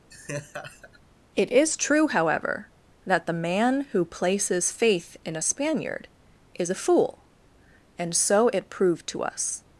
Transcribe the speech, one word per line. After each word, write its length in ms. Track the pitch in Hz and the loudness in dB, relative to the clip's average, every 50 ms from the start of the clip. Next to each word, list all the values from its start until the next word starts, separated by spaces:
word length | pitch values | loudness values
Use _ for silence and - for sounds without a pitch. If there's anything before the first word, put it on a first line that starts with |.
| _ _ - - - - 147 143 147 - - 147 - - - - - - - - - _ _ _ _ _ _ | _ _ -20 -20 -14 -10 -10 -10 -12 -12 -16 -16 -16 -16 -20 -20 -20 -20 -20 -20 -20 _ _ _ _ _ _
It 160 | - 202 202 | -2 0 4
is 240 | - 262 311 311 - | 4 4 4 4 0
true, 320 | - - - 285 302 311 | -4 0 2 4 2 4
however, 600 | 277 233 185 165 160 151 - - - - - 214 - _ _ _ _ _ _ _ | 4 2 2 2 2 0 0 -2 -4 -6 -6 -8 -16 _ _ _ _ _ _ _
that 180 | 180 185 170 165 | 0 0 0 0
the 80 | - 165 | -2 -4
man 540 | 165 165 170 175 202 226 254 262 277 277 - | -2 -2 -2 0 0 2 2 0 0 -4 -2
who 140 | - 190 170 | 0 -2 -2
places 680 | 165 - - 190 180 196 202 - - 196 180 175 - | -2 -4 -2 0 0 0 0 -2 -2 -2 -2 -2 -4
faith 460 | - - 233 226 202 170 - - - - _ | -2 0 2 2 2 0 -2 -10 -20 -14 _
in 100 | 175 160 | -10 -8
a 60 | 156 | -4
Spaniard 680 | - - - - 277 311 320 214 - - - - - - _ _ _ - - _ _ _ _ | -4 -4 -4 -2 -2 -2 -2 -2 -4 -6 -8 -10 -12 -16 _ _ _ -20 -20 _ _ _ _
is 140 | - 180 165 | -4 -2 -2
a 60 | 190 | -2
fool, 520 | - - - 359 294 139 - - - _ _ _ _ _ _ _ _ _ _ - _ _ _ _ | -2 2 2 4 4 4 2 -4 -12 _ _ _ _ _ _ _ _ _ _ -20 _ _ _ _
and 200 | - 175 170 170 | -8 -6 -2 -2
so 320 | - - - 202 202 233 240 | -2 2 4 4 4 4 4
it 200 | - 190 - _ | 2 0 -4 _
proved 380 | - - 196 180 170 147 - - | -2 2 2 2 2 0 -6 -10
to 140 | - - | -6 -6
us. 400 | - - - - - - - - _ _ _ | -6 -6 -4 -6 -6 -6 -6 -10 _ _ _